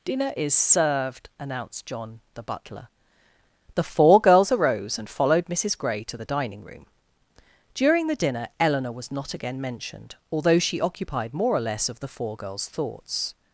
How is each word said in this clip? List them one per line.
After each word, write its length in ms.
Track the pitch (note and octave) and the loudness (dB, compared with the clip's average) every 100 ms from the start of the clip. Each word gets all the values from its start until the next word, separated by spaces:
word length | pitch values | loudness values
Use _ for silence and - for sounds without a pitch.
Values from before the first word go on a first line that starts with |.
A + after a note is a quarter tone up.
"Dinner 300 | - C4 C#4 | -4 -2 -2
is 200 | - D3 | -2 -2
served," 720 | - - F#3 D#3 C#3 C3 A#2+ - - | 0 2 4 4 0 -4 -8 -20 -14
announced 460 | C#3 B2+ A2+ - | -8 -8 -8 -12
John, 360 | - A#2 A2 A2+ _ | -10 -10 -10 -14 _
the 80 | - | -14
butler. 480 | A2+ A2+ - G2+ A#2 _ _ _ _ _ _ _ - | -10 -10 -10 -16 -16 _ _ _ _ _ _ _ -6
The 80 | - | -4
four 360 | - - D3+ G3+ | -2 6 8 10
girls 320 | G3+ F3+ G3 | 10 8 6
arose 460 | A#3+ D3 G#2+ G2+ - | 2 2 0 -4 -8
and 100 | G#2+ | -10
followed 400 | - C#3 E3 F3 | -2 2 2 0
Missus 280 | F3 G#3 | -4 -4
Gray 280 | - C3 G#2+ | -4 -4 -4
to 120 | A2+ G#2+ | -8 -10
the 80 | |
dining 400 | A2 C#3+ B2 G2+ | -6 -4 -4 -8
room. 220 | F2 - - _ _ _ _ - _ _ _ | -16 -18 -20 _ _ _ _ -20 _ _ _
During 340 | - C4+ E4+ D#4+ | 2 4 4 0
the 80 | D4+ | 0
dinner 320 | D3+ A#2+ A#2+ _ | 0 -2 -8 _
Eleanor 360 | E3 C#3+ B2+ | 2 2 -2
was 180 | A#2 - | -8 -8
not 220 | C#3 C3+ | -8 -6
again 260 | - A#2+ C3 | -8 -8 -6
mentioned, 560 | C3 A#2+ - G2+ A2+ - _ | -8 -8 -12 -14 -18 -20 _
although 280 | D#3 E3 E3+ | 0 4 4
she 200 | - E3+ | 4 -2
occupied 540 | F#3 - - C3+ A2+ | -2 -2 -6 -4 -4
more 200 | C#3+ A#3+ | -2 0
or 60 | E3 | 0
less 300 | A2+ A2 - | -2 -4 -4
of 100 | A#2 | -6
the 80 | C3+ | -12
four 300 | - A#2 G#2+ | -6 -6 -6
girls' 320 | G2+ G2 - | -8 -8 -8
thoughts. 640 | - C3+ G#2+ - - - - _ | -4 -6 -6 -10 -8 -8 -10 _